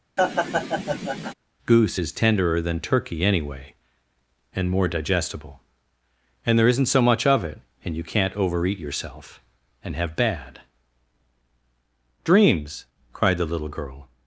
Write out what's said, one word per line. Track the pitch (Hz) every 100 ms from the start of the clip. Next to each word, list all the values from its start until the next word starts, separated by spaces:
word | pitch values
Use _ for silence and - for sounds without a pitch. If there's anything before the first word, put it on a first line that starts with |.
| _ - 185 175 165 165 - 160 - 139 - 143 160 - _ _ -
Goose | 117 104 -
is | 82
tenderer | - 113 104 87 82
than | 82 82
turkey, | - 131 - 80
anyway, | 95 95 73 67 67 _ _ _ _ _ _ _ _
and | 98 90
more | 92 90
digestible; | 82 78 90 - 76 73 - _ _ _ _ _ _ _ _ 120
and | 113
there | 113
isn't | 123 131
so | 135
much | 120 113 139
of | 135
it, | 85 - _ _
and | 90 80
you |
can't | 82 110 95 104
overeat | 95 85 90 95
yourself, | 76 - 76 73 - - _ _ _ _
and | 98 73
have | 82 80
bad" | 120 82 69 - _ _ _ _ _ _ _ _ _ _ _ _ _ _ _ _
"Dreams!" | - 196 196 85 73 - - _ _
cried | - 101 87
the | 82
little | 80 76
girl. | 73 69 65 67 _